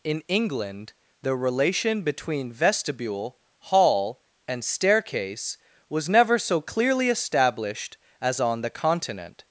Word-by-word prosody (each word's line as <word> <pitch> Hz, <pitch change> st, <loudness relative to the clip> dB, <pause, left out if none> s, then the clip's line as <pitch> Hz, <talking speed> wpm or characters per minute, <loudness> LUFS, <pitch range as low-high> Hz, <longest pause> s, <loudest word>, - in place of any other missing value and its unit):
In 155 Hz, 0 st, -3 dB
England 110 Hz, -, -2 dB, 0.3 s
the 135 Hz, -2 st, -1 dB
relation 140 Hz, -, +1 dB
between 145 Hz, -4 st, -4 dB
vestibule, 120 Hz, -, -1 dB, 0.2 s
hall 125 Hz, -, +3 dB, 0.2 s
and 125 Hz, -2 st, -5 dB
staircase 195 Hz, -, 0 dB, 0.3 s
was 155 Hz, +2 st, -3 dB
never 235 Hz, +3 st, +6 dB
so 175 Hz, -6 st, 0 dB
clearly 255 Hz, -, +1 dB
established 115 Hz, -, 0 dB, 0.2 s
as 125 Hz, +1 st, -1 dB
on 115 Hz, -2 st, 0 dB
the 120 Hz, -, -3 dB
Continent. 155 Hz, -, -3 dB
145 Hz, 115 wpm, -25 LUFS, 120-190 Hz, 0.3 s, never